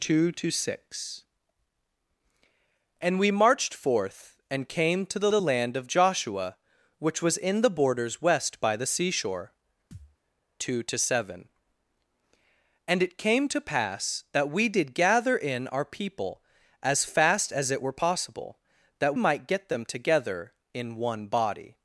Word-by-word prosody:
Two 165 +1 +3
to 170 0 -4
six - - -4 1.7
And 180 +2 0
we 205 +1 +5
marched 220 +6 +4
forth - - -3
and 135 -2 -4
came 170 +5 +1
to 210 - -5
the 205 0 +3
the 210 0 +4
land 125 -7 0
of 130 -1 -4
Joshua, 125 - +1 0.4
which 160 +1 -2
was 170 -1 +3
in 195 +4 0
the 255 - +6
borders 125 -7 0
west 165 -4 +1
by 110 -1 +1
the 130 +2 -4
seashore. 175 - -1 1.1
Two 120 -2 -3
to - - -3
seven - - 0 1.4
And 180 +1 +2
it 180 0 0
came 235 +7 +3
to 290 +1 -1
pass - - -2
that 145 0 +1
we 220 +7 +3
did 135 -10 0
gather 230 - +4
in 130 -3 -3
our 140 +2 -2
people 195 - -8 0.4
as 140 +1 +3
fast 165 +6 +4
as 135 -1 -1
it 135 - -1
were 135 +5 -5
possible, 175 +2 -2 0.4
that - - +2
might 150 - +1
get 195 0 -2
them 115 -2 -4
together 130 - -1 0.2
in 120 -2 -7
one 115 -3 -4
body. 115 +1 -2
160 Hz, 145 wpm, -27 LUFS, 125-190 Hz, 1.7 s, the